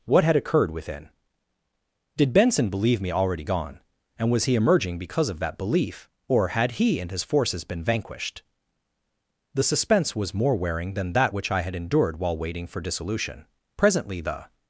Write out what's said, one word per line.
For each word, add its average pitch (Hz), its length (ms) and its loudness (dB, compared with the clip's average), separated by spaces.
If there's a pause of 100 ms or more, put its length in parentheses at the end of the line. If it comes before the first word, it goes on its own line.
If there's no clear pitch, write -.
What 151 180 6
had 160 120 4
occurred 120 360 2
within? 80 380 -8 (1080)
Did 139 160 2
Benson 175 360 4
believe 98 320 2
me 90 100 -2
already 87 320 0
gone, 78 360 -4 (380)
and 117 140 2
was 117 140 2
he 123 100 2
emerging 110 420 2
because 113 320 -2
of 82 100 -8
that 80 180 -4
belief, 104 520 -2 (180)
or 107 220 2
had 117 240 0
he 185 260 0
and 90 120 -6
his 92 120 -4
forces 120 400 0
been 85 200 -8
vanquished? - 580 -4 (1120)
The 135 80 0
suspense 160 520 2
was 98 180 -2
more 120 220 2
wearing 87 400 -2
than 90 200 -4
that 123 200 2
which 98 180 -6
I 95 120 0
had 90 140 -6
endured 90 420 0
while 87 180 -2
waiting 82 300 -6
for 85 160 -8
dissolution. 90 640 -6 (300)
Presently 170 440 0
the 80 280 -6 (220)